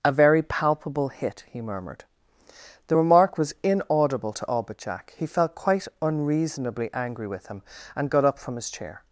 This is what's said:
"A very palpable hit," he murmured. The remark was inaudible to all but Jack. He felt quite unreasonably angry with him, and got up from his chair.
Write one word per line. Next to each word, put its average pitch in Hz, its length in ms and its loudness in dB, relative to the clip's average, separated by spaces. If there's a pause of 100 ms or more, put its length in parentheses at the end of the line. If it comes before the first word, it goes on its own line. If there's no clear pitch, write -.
"A 143 80 4
very 151 300 6
palpable 151 680 -2
hit," - 380 -8
he 120 140 -14
murmured. 95 440 -10 (840)
The 160 100 2
remark 170 400 6
was 151 260 -2
inaudible 151 680 0
to - 160 -8
all 117 160 0
but 101 160 -10
Jack. - 400 -10
He 165 80 -4
felt 160 300 -2
quite 190 320 -2 (140)
unreasonably 151 920 -2
angry 120 340 -8
with 98 200 -10
him, 101 160 -12 (320)
and 139 140 -4
got 139 140 4
up 139 140 2
from 123 180 -10
his 117 140 -10
chair. - 420 -14